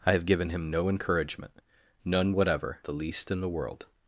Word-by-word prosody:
I - - +6
have 90 -3 +2
given 90 -2 +3
him 85 -2 -4
no 85 +3 +1
encouragement 95 0 -1 0.5
none 95 +2 +2
whatever 95 -2 +1
the - - -6
least 80 +5 0
in 95 - -1
the 95 - -2
world. 85 -2 -6
90 Hz, 190 wpm, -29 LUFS, 85-95 Hz, 0.5 s, I